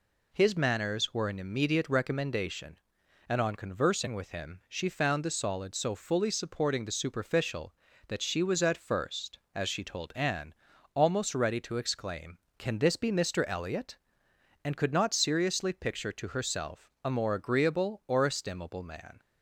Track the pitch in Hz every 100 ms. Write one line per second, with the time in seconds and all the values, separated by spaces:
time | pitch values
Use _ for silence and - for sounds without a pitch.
0 | _ _ _ - 202 175 135 113 104 107
1 | - 117 104 98 95 117 147 160 156 131
2 | 123 139 139 117 90 - 76 85 _ _
3 | _ _ - 120 110 104 98 95 151 196
4 | 139 104 98 87 76 90 _ - 185 -
5 | 147 147 156 - 104 95 95 - 120 101
6 | - 170 214 - 165 - 147 135 110 -
7 | 135 120 - 165 165 87 82 _ _ -
8 | - 107 - 156 185 175 170 165 - 98
9 | 71 - - - _ 98 95 - 98 92
10 | 82 - 143 87 76 - _ - _ 139
11 | 160 190 202 131 117 117 - 117 - -
12 | 98 82 80 90 _ _ 127 107 156 -
13 | 233 185 170 - - 90 87 165 - -
14 | _ _ _ _ _ _ 143 147 143 151
15 | 226 - - 160 180 - 185 - 117 -
16 | 107 - 101 127 - - 76 - _ _
17 | 135 123 110 101 110 127 156 160 190 214
18 | - 127 139 - - 90 85 90 90 78
19 | 82 - _ _